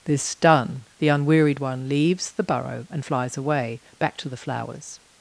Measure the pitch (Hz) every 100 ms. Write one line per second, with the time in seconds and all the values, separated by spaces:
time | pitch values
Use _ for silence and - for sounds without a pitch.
0 | - 143 - - 165 151 113 131 - _
1 | 151 147 143 160 151 143 139 127 131 143
2 | 160 185 - - 190 127 127 120 - 156
3 | - 135 127 - 135 147 117 117 - _
4 | 160 - 139 127 - 120 117 151 - -
5 | _ _